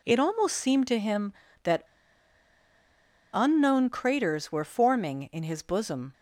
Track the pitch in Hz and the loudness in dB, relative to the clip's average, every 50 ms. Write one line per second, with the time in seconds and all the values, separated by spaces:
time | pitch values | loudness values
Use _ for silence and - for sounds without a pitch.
0 | _ - 226 254 277 359 427 466 427 359 - - - 262 269 269 262 - 240 226 | _ 0 2 2 2 0 2 0 -2 -2 -2 -2 0 0 2 2 2 0 -2 -2
1 | 202 220 208 208 208 202 - - _ _ _ _ _ 175 170 165 - _ _ _ | -2 -2 -2 -4 -4 -6 -10 -14 _ _ _ _ _ -2 -2 -2 -2 _ _ _
2 | _ _ _ _ _ _ _ _ _ _ _ _ _ _ _ _ _ _ _ _ | _ _ _ _ _ _ _ _ _ _ _ _ _ _ _ _ _ _ _ _
3 | _ _ _ _ _ _ - 196 233 285 320 311 277 277 269 262 254 247 - - | _ _ _ _ _ _ -2 2 2 4 4 4 4 4 4 4 2 0 -2 -2
4 | - 254 269 285 233 170 156 151 - - - 151 156 - - - 233 247 262 247 | -2 0 0 2 0 0 -2 -2 -6 -4 -4 -4 -4 -4 0 2 4 4 4 2
5 | 190 147 135 135 139 - - 165 160 160 165 151 - - 175 202 220 - 156 127 | -2 -4 -6 -8 -10 -10 -8 -8 -6 -6 -6 -8 -4 -2 -2 -2 -2 -4 -6 -8
6 | 123 135 - _ | -8 -12 -14 _